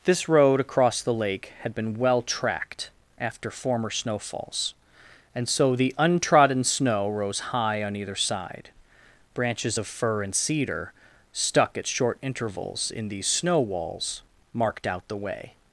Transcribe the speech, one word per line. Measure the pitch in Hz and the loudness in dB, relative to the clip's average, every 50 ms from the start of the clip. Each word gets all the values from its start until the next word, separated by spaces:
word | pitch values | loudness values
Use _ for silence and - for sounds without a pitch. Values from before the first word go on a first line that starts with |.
| _ | _
This | - 180 175 - | 2 2 2 2
road | - 160 151 143 135 135 131 | 4 6 8 8 8 6 4
across | 135 - - 135 127 120 - - | 0 0 4 4 4 4 2 0
the | - 127 117 | -2 -2 0
lake | 113 107 101 98 95 - - - - | 0 0 0 -2 -4 -6 -14 -18 -8
had | - 117 113 | -8 -6 -4
been | 113 110 113 107 110 | -2 -4 -4 -2 0
well | 123 127 127 123 120 | 2 4 2 2 0
tracked | - - - - 117 90 - - _ - - - - _ _ _ _ _ _ | -2 -4 -2 -2 -2 -2 -2 -6 _ -10 -12 -12 -14 _ _ _ _ _ _
after | - 113 - - - 113 | -6 -6 -6 -6 -10 -10
former | - - - 131 123 117 113 107 | -10 -6 -2 -2 0 0 0 -2
snowfalls, | - - - 117 107 101 - - - - - - - - - - - _ _ _ _ - - - - - _ _ _ | -4 -4 -4 -4 -4 -4 -6 -8 -10 -10 -10 -8 -6 -6 -6 -6 -8 _ _ _ _ -20 -20 -20 -20 -20 _ _ _
and | 123 120 | -6 -4
so | - - - 147 131 127 | -2 2 4 4 4 4
the | 123 131 131 - | 4 2 0 2
untrodden | - 151 170 175 170 - - 170 151 139 139 135 127 123 | 2 4 4 4 2 4 6 8 8 8 8 6 2 0
snow | - - - 139 127 110 101 101 104 | 0 0 2 2 2 2 2 0 0
rose | 104 104 101 101 98 - | 0 -2 -2 -2 -2 -6
high | - - - 123 113 110 107 107 104 | -6 -4 -2 0 0 0 0 -2 -2
on | 101 101 | -4 -4
either | 101 101 98 98 | -4 -6 -6 -4
side; | - - - 113 95 90 - - - - - _ - _ _ _ _ - - _ _ _ _ _ | -4 -2 -2 -2 -4 -6 -10 -12 -14 -16 -20 _ -20 _ _ _ _ -20 -20 _ _ _ _ _
branches | - 123 120 117 - - 120 - | -2 -2 -2 -2 -2 -2 -2 -2
of | 117 101 | -2 -4
fir | - - - - 113 110 107 101 | -6 -4 -2 -2 0 0 -2 -4
and | 98 95 | -4 -4
cedar, | - - - 156 151 131 104 80 80 85 - _ _ - - _ _ _ _ _ | -4 -2 -2 -2 -2 -2 -2 -4 -6 -8 -10 _ _ -20 -20 _ _ _ _ _
stuck | - - - - 147 120 - _ | -6 -4 2 4 4 4 4 _
at | - 92 | -8 -6
short | - - - 135 120 120 _ | -4 -2 0 0 0 -2 _
intervals | - 135 123 - 120 110 95 90 - 95 92 - - - - | -6 -8 -6 -4 -6 -6 -6 -8 -10 -10 -8 -8 -8 -6 -6
in | 113 110 104 | -8 -8 -6
these | 98 98 95 | -6 -4 -2
snow | - - - - 175 175 160 | -2 -2 0 0 2 2 2
walls, | 127 104 95 87 82 82 - - - - - - _ _ _ _ _ _ - | 2 2 -2 -4 -4 -6 -8 -8 -8 -8 -8 -12 _ _ _ _ _ _ -2
marked | 117 117 107 - - - | 0 0 0 -2 -4 -4
out | 104 90 90 _ - | -4 -4 -4 _ -8
the | 110 | -8
way. | 101 101 98 - - - - _ _ _ _ | -6 -6 -6 -6 -8 -10 -16 _ _ _ _